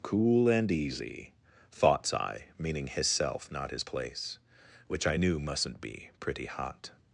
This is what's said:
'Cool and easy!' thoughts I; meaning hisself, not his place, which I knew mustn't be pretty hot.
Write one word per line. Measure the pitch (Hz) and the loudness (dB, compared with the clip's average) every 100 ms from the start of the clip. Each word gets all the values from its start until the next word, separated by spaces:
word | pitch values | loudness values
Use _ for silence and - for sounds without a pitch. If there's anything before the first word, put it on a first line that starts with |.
'Cool | - 101 117 120 120 | 0 2 6 6 6
and | 113 110 | 4 2
easy!' | 82 73 64 58 - - _ _ - _ | 0 -2 -6 -8 -12 -18 _ _ -20 _
thoughts | - 76 71 - | 4 6 6 0
I; | 52 50 52 - - | -2 -4 -6 -14 -6
meaning | 80 76 69 | -2 -2 -4
hisself, | - 67 - 71 - - | -2 0 2 0 -2 -6
not | 71 67 | -6 -6
his | 67 | -6
place, | - 67 64 - - - _ - - - - | -4 -4 -4 -8 -10 -12 _ -20 -20 -20 -6
which | - 85 | -2 2
I | |
knew | 78 90 80 | 4 4 2
mustn't | 73 73 - 62 | -2 -2 -4 -6
be | 53 - - _ | -12 -14 -18 _
pretty | - - 60 | -6 -4 -8
hot. | - 65 - - - _ | -6 -8 -8 -18 -20 _